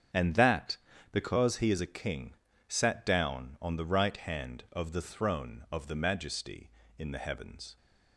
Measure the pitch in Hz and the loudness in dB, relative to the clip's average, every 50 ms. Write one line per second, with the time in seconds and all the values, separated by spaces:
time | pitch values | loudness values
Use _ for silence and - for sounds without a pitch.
0 | _ _ - 95 87 87 82 113 123 127 110 76 - - - _ _ _ - - | _ _ 2 4 4 4 6 8 8 6 6 2 -2 -10 -12 _ _ _ -20 -20
1 | - _ - 104 - - 92 120 123 123 110 - 117 110 101 87 90 - _ - | -20 _ -2 -2 0 2 2 4 4 4 2 2 2 2 2 2 0 -4 _ -6
2 | - 117 82 67 62 - - _ _ _ _ _ _ _ - - - 117 - - | -4 -4 -4 -4 -6 -12 -14 _ _ _ _ _ _ _ -2 0 0 0 0 -2
3 | - - 95 90 82 71 67 64 64 64 69 - - 87 85 80 82 80 92 95 | 0 2 4 4 4 0 -2 -6 -10 -12 -12 -6 -4 -2 -2 -2 0 2 4 4
4 | 101 104 - - - - 82 73 67 64 62 58 - _ - 87 85 82 80 90 | 4 4 0 -6 -8 -6 -6 -6 -6 -8 -10 -14 -16 _ -6 -6 -4 -2 -4 -4
5 | 80 - - - 110 104 87 73 64 60 57 58 - _ - 80 73 76 80 76 | -6 -6 -4 0 0 0 0 0 -4 -8 -12 -16 -10 _ -8 -8 -6 -4 -4 0
6 | 78 90 98 90 78 71 - - - - 50 50 - - _ - - - - - | 0 0 0 -2 -4 -6 -8 -8 -8 -10 -14 -14 -16 -20 _ -20 -20 -20 -12 -10
7 | 80 73 69 - - 76 67 62 - 50 - - - - - _ _ _ _ _ | -8 -6 -6 -6 -6 -6 -8 -8 -10 -16 -14 -16 -16 -18 -18 _ _ _ _ _
8 | _ _ _ | _ _ _